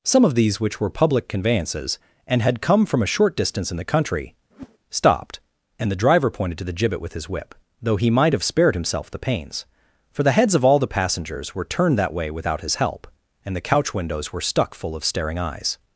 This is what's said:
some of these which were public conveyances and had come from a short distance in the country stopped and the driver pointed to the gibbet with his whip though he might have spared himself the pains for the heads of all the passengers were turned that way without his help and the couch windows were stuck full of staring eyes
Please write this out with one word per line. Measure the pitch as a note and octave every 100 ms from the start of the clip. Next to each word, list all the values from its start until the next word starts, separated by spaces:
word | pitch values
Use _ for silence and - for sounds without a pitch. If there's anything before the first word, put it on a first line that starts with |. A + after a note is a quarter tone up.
some | - -
of | A3
these | A#2+ A2 G2+
which | G#2+ -
were | G2+
public | - D#3+ C3 -
conveyances | G2 G2+ A2+ D#2 D#2 B1+ - _ _
and | - B2
had | A2+ B2
come | - G3+ G#3
from | C3+
a | G2
short | - G#3
distance | - G2 - F2
in | E2+
the |
country | - - - D#2+ B1+ _ _ _ - _ _
stopped | - D#3 C#2+ - - _ _ _ _
and | A2
the | F#2
driver | A#2+ E3+ C3+
pointed | - F2+ E2
to |
the | F2+
gibbet | F2 A2+ F#2+
with | E2
his | E2+ D#2+
whip | E2+ - - _ _
though | A2+ G#2
he | A#2
might | A#2 D#3+
have | B2+
spared | - - E3+
himself | F#2 E2 D#2 -
the | -
pains | - G#2+ C2+ - - _ _ _ _
for | -
the | C#3
heads | C3+ A#3 E3+
of |
all | B2+ C#3+
the | C3+
passengers | G#2 F#2 - D#2+ D2 C#2+
were | F#2+
turned | F2 - F3 A2+
that | F2
way | E2 D#2
without | D#2+ D#2+ D#2
his | D#2 -
help | A#2 - - _ _ _ G2+
and | F2+
the |
couch | - D3 C#3+
windows | G2+ E2+ D#2 D2
were | F2
stuck | - - B2
full | - F2 D#2+
of |
staring | - F#2 D#2 E2+
eyes | E2+ - - - _